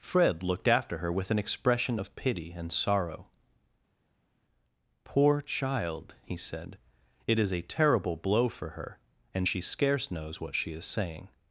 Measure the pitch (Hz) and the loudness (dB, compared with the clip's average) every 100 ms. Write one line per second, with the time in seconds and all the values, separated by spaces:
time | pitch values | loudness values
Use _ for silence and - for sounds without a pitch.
0 | - 180 160 82 90 90 120 120 - 80 | 2 4 4 4 0 2 4 4 2 -2
1 | 85 90 95 107 101 - 127 120 - 113 | 0 0 0 0 0 0 2 2 0 -2
2 | 101 - 131 95 82 87 82 - - 101 | -4 -4 -2 -2 -6 -8 -4 -2 0 0
3 | 87 80 - _ _ _ _ _ _ _ | 0 -6 -14 _ _ _ _ _ _ _
4 | _ _ _ _ _ _ _ _ _ _ | _ _ _ _ _ _ _ _ _ _
5 | - 143 143 147 - - 135 135 87 78 | -2 4 4 4 -2 -4 -2 0 -2 -4
6 | 76 - - 87 - 80 87 92 _ _ | -10 -20 -8 -6 -4 -6 -10 -14 _ _
7 | _ _ - 113 101 90 - - 151 117 | _ _ 0 2 2 0 -4 0 2 4
8 | 87 82 95 107 123 - 80 82 - - | 0 -2 2 2 2 -2 -8 -8 -12 -12
9 | _ _ _ 92 92 90 - - 139 139 | _ _ _ -2 0 -2 -4 0 0 0
10 | - 85 78 76 80 - - 80 - - | -2 -6 -6 -8 -6 -4 -4 -4 -4 -2
11 | 90 80 90 _ _ | -2 -6 -14 _ _